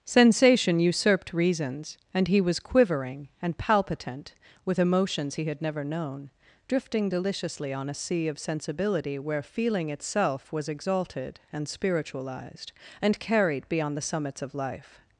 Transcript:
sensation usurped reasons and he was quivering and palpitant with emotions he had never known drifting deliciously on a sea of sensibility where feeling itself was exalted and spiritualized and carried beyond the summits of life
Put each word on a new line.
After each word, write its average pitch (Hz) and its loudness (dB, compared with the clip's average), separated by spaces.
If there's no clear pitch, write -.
sensation 240 6
usurped 175 2
reasons 160 -2
and 185 2
he 196 6
was 175 0
quivering 143 2
and 170 -4
palpitant 170 -2
with 185 0
emotions 180 2
he 160 -4
had 151 -4
never 151 -4
known 143 -6
drifting 226 0
deliciously 180 -4
on 135 -4
a 143 -6
sea 165 -2
of 147 -4
sensibility 156 -4
where 147 -4
feeling 208 -2
itself 147 -2
was 156 -4
exalted 156 -4
and 151 -4
spiritualized 131 -6
and 208 0
carried 190 0
beyond 151 -2
the 151 -4
summits 147 -4
of 135 -8
life 135 -8